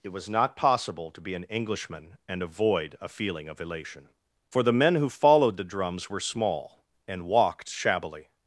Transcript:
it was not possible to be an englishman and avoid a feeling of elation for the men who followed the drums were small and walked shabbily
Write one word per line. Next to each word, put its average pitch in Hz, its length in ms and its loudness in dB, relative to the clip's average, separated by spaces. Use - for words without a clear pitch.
it 104 60 -10
was 95 200 -10
not 113 260 2
possible 92 560 0
to 87 100 -18
be 92 140 -6
an 90 80 -8
englishman 95 720 -6
and 92 140 -6
avoid 87 600 0
a 92 60 -10
feeling 82 420 -6
of 76 100 -14
elation 80 480 -10
for 127 120 0
the 117 100 4
men 147 240 6
who 143 140 2
followed 143 480 6
the 98 60 -6
drums 90 460 -6
were 98 120 -6
small 98 640 -4
and 90 180 -8
walked 98 420 2
shabbily 82 600 -4